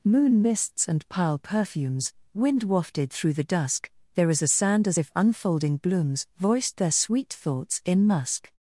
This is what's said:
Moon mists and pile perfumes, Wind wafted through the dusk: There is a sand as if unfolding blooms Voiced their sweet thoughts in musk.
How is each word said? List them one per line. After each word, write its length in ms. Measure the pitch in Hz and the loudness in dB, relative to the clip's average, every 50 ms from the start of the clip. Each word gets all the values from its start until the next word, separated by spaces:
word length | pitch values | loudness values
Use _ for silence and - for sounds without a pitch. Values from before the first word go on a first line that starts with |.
| _ | _
Moon 380 | 202 220 277 294 269 240 214 | 4 4 4 4 6 4 4
mists 460 | 208 233 226 - - - _ - - | 4 2 2 0 -4 -6 _ -4 -2
and 200 | - 165 151 - _ | -2 -2 -2 -4 _
pile 280 | - 185 175 160 151 | -2 -2 0 0 0
perfumes, 720 | 143 - - 202 214 208 - - 156 139 131 131 131 127 - _ - - _ _ | -4 -4 -4 -2 -2 -2 -2 -4 -4 -4 -2 -4 -4 -6 -6 _ -14 -20 _ _
Wind 300 | 196 247 285 277 254 220 | -2 0 0 0 0 0
wafted 480 | 190 196 185 165 - - 160 143 127 | 0 0 0 0 -2 -4 -4 -4 -4
through 220 | - - - 160 143 | -4 -2 -2 0 0
the 100 | 156 143 | 0 -2
dusk: 480 | - 190 175 143 131 - - - - _ - - _ _ | -2 0 -2 0 -2 -4 -6 -8 -14 _ -20 -20 _ _
There 140 | - 175 165 | 0 2 2
is 120 | 160 147 | 2 0
a 60 | 160 | 0
sand 400 | 139 - - 202 196 208 214 208 | 0 0 2 2 2 2 2 2
as 100 | 196 165 | 0 0
if 160 | 170 151 - _ | -2 -2 -2 _
unfolding 640 | 175 196 226 226 - - 196 165 151 156 147 147 | 0 0 0 0 0 -2 -2 0 0 0 -2 -2
blooms 480 | 143 - 180 190 180 156 143 135 135 - _ _ | -2 -2 0 0 0 0 -2 -2 -4 -8 _ _
Voiced 400 | - 185 202 233 254 254 - - | -4 -2 0 0 0 -2 -6 -4
their 140 | - 196 160 | -2 -2 -2
sweet 420 | 156 - - - 220 262 - _ | 0 -2 -2 0 -2 -2 -2 _
thoughts 500 | - - - 156 135 127 160 _ - - _ | -14 -8 -4 -4 -4 -4 -4 _ -8 -6 _
in 220 | - 180 190 202 | 0 2 4 4
musk. 460 | 208 202 151 127 - - - - - _ _ _ | 4 2 0 -2 -4 -8 -8 -10 -16 _ _ _